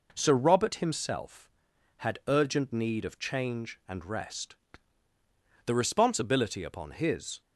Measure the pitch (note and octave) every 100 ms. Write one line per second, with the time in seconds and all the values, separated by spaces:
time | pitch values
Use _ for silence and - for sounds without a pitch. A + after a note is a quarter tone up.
0 | _ - - C3 C#3+ F#3 A3 - E3 D3+
1 | - A2+ - - - _ _ _ _ _
2 | A2+ G#2+ - C#3+ C#3+ D3 C3+ A#2 A2+ A2
3 | F#2+ - - C3+ B2+ A#2+ A2+ - - F#2+
4 | E2+ G#2+ - - - - _ - _ _
5 | _ _ _ _ _ _ - A#2+ A#2 -
6 | A#3+ - G#2 C3+ A2 G2+ D#2+ - D2+ -
7 | D#3+ F#2 - - _